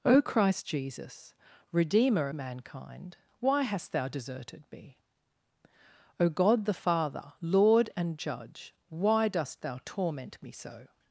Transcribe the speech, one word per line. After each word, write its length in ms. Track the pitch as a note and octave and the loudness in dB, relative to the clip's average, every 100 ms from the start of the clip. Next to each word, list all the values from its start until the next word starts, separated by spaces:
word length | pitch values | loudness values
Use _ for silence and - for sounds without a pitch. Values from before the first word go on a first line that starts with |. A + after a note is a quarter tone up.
"O 160 | - C4+ | 8 6
Christ 460 | - A#3 G3 - | 6 2 2 2
Jesus, 680 | - D3 C3+ - - - - _ _ - _ | -4 -6 -6 -10 -14 -16 -20 _ _ -20 _
Redeemer 580 | E3+ D#3+ G3+ C4 G3 C#3 | 0 4 4 4 2 0
mankind, 840 | D3 C3 B2+ - C3+ C3+ B2+ F3+ - _ _ | -4 -8 -10 -12 -14 -12 -14 -14 -16 _ _
why 220 | B3+ C#4+ | 0 2
hast 300 | B3+ G3 - | 0 -4 -2
Thou 160 | D3+ C3 | -4 -2
deserted 560 | C3+ B2 C3 A#2+ - - | -6 -8 -12 -12 -16 -18
me? 300 | - G#2 _ _ _ _ _ _ _ _ _ _ _ _ _ | -18 -18 _ _ _ _ _ _ _ _ _ _ _ _ _
O 120 | F3 | 2
God 340 | D3+ F#3 A#3 | 4 4 4
the 100 | G#3 | 0
Father, 600 | F#3+ - E3+ D3+ C#3 C#3+ _ | -2 0 0 0 -4 -14 _
Lord 480 | E3 F#3+ G#3 A3+ A3+ | 2 4 6 6 2
and 240 | - E3+ D#3 | -2 -4 -4
Judge, 560 | D#3 A#2+ A2+ - - _ _ | -6 -6 -10 -18 -20 _ _
why 400 | D#3+ G3+ A3 A3 | -2 2 2 2
dost 320 | F3+ C3+ - | 0 -4 -6
Thou 200 | C#3+ B2+ | -8 -8
torment 580 | - - F3 D3 B2 - | -8 -4 -2 -4 -10 -14
me 100 | A#2 | -16
so?" 360 | - - A#2 B2+ _ _ | -14 -14 -16 -20 _ _